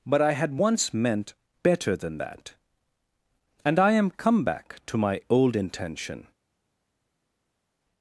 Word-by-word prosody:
"But 145 +3 +2
I 150 0 +4
had 145 -1 -2
once 215 +6 +2
meant 110 -2 -2 0.3
better 170 - +2
than 80 -3 -9
that, - - -11 1.1
and 150 +5 +2
I 200 +3 +6
am 210 -4 +3
come 225 +3 +2
back - - -6
to 115 - -5
my 100 -3 0
old 125 0 +4
intention. 90 -5 -6
135 Hz, 125 wpm, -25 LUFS, -, 1.1 s, I